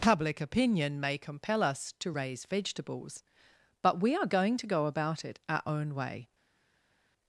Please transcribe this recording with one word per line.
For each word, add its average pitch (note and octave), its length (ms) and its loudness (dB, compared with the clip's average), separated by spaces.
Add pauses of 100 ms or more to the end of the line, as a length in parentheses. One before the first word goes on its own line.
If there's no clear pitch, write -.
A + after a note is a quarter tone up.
Public D#3 400 4
opinion D#3 580 2
may C#3+ 200 0
compel G#3+ 420 -2
us C#3 380 0
to F3+ 120 -4
raise C3 360 -4
vegetables, D3 800 -6 (580)
but F3+ 160 4
we A#3 160 4
are F#4+ 120 0
going G3 300 2
to A#3 100 -6
go E3 180 2
about D3+ 400 -2
it C3 140 -12 (100)
our D#3 160 0
own D3+ 300 -2
way. B2+ 340 -6 (1000)